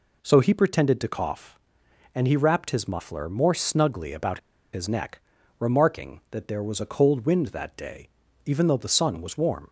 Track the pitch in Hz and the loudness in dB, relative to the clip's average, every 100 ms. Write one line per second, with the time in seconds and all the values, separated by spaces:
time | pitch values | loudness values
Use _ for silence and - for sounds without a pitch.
0 | _ _ - 143 127 196 190 - 139 127 | _ _ 6 6 6 2 2 2 2 0
1 | 113 - 82 - - _ _ _ _ _ | -2 -4 -4 -6 -12 _ _ _ _ _
2 | _ 127 127 143 151 170 - 123 - 85 | _ -2 0 2 2 2 -2 -4 -4 -8
3 | - 80 78 101 165 170 - 156 151 98 | -8 -8 -6 0 0 0 -2 2 0 0
4 | 76 78 95 95 _ _ _ 95 92 110 | -8 -6 -6 -6 _ _ _ -8 -4 -4
5 | 71 - _ _ _ _ 120 127 156 - | -6 -14 _ _ _ _ 0 4 2 2
6 | 65 - _ 113 - 104 104 107 110 - | -14 -16 _ -10 -6 -6 -4 -6 -8 4
7 | 143 135 117 180 123 147 143 - 143 - | 4 4 0 0 0 -6 -10 -10 -12 -14
8 | - _ _ _ - 139 170 135 - - | -20 _ _ _ -4 2 2 2 2 2
9 | 160 85 90 - 160 90 - | 2 -2 -8 -2 -2 -2 -8